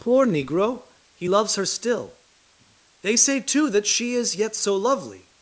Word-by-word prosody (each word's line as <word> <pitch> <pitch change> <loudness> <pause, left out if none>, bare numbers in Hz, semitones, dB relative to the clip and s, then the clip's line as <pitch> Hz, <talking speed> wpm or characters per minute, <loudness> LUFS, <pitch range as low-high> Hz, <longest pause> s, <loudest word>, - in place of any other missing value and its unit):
"Poor 255 +3 +3
negro! 195 - -2 0.3
he 180 - -7
loves 210 +3 +2
her 195 - -2
still. 195 +6 -3 0.9
They 210 +5 0
say, 270 +3 +6
too, 290 +5 +1
that 205 0 +1
she 235 +4 +1
is 235 -7 -1
yet 215 +2 -3
so 205 -2 0
lovely!" 115 - -3
215 Hz, 165 wpm, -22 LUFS, 195-240 Hz, 0.9 s, say